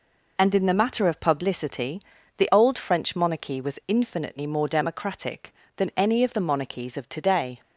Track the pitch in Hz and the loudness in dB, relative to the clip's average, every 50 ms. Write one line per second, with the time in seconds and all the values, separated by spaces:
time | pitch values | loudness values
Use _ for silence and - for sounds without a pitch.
0 | _ _ _ _ _ _ _ - 190 196 185 196 190 190 180 196 220 254 - - | _ _ _ _ _ _ _ 2 2 4 4 4 4 4 2 2 0 0 0 0
1 | 208 175 156 _ - 170 156 147 170 196 185 - - 139 - - 120 131 156 202 | 0 0 0 _ 2 2 2 2 0 -2 -2 -2 -4 -6 -4 -4 -4 -4 -6 -10
2 | _ _ _ _ _ _ _ - 190 - - 208 226 262 254 - - - 180 165 | _ _ _ _ _ _ _ 0 2 4 6 6 6 4 2 -2 -2 0 0 0
3 | 139 - - 180 175 170 165 - - - 139 131 127 139 135 - _ - 214 240 | 0 -4 -2 0 0 0 -2 -4 -6 -6 -6 -4 -4 -6 -8 -8 _ 0 0 0
4 | 240 - - 165 147 - - 139 147 147 151 151 151 147 - 156 151 165 - - | 0 0 -4 -6 -6 -6 -6 -8 -6 -4 -2 -2 -2 0 0 0 -2 -2 -6 -6
5 | - 208 - - - 127 117 - - - _ _ _ _ _ - 190 - _ - | -6 -6 -6 -6 -8 -8 -8 -8 -18 -20 _ _ _ _ _ -4 -4 -2 _ 0
6 | 196 214 226 233 247 240 - 220 180 160 143 139 135 _ - 127 123 127 - 143 | 0 2 2 2 2 0 0 -2 0 0 0 -2 -2 _ -8 -10 -10 -8 -8 -10
7 | 120 _ - 160 147 190 190 175 135 127 123 - _ _ _ | -10 _ -12 -2 0 0 0 0 -2 -6 -10 -16 _ _ _